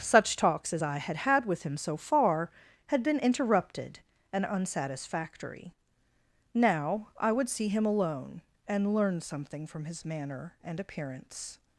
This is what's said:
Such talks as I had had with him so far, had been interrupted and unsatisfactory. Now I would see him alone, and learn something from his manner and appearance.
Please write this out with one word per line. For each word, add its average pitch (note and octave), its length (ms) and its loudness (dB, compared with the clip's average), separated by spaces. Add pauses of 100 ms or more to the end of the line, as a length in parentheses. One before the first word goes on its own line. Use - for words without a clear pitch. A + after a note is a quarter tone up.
Such - 340 6
talks - 380 2
as D#3+ 100 -2
I D3 140 -2
had D3+ 220 -4
had C4+ 260 4
with F#3 200 -2
him D3 120 -4
so D#3 220 -6
far, F3 520 2 (360)
had B3+ 180 0
been D4 160 2
interrupted A3 800 0 (320)
and G3 140 0
unsatisfactory. D#3+ 1300 -6 (800)
Now G3+ 640 2
I A3 160 2
would B3 160 0
see G#3+ 180 -2
him G#3+ 180 2
alone, F3+ 560 0 (240)
and G3+ 280 0
learn G3+ 260 2
something D3 460 -8
from D#3 180 -8
his E3 220 -10
manner D3 580 -8
and E3 160 -6
appearance. - 800 -10 (180)